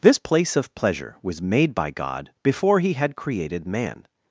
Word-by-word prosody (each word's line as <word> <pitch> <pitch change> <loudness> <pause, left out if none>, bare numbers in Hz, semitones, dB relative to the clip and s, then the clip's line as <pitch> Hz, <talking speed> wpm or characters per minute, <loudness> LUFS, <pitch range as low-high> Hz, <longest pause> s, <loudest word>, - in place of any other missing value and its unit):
This 225 - +9
place 165 -7 +2
of 140 -3 0
pleasure - - -2
was 85 -3 -6
made 125 - +3
by - - -1
God 65 +1 -7
before 190 +9 +4
he 185 0 +1
had 145 0 -1
created 85 - -5
man. 110 +6 -5
135 Hz, 180 wpm, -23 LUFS, -, -, This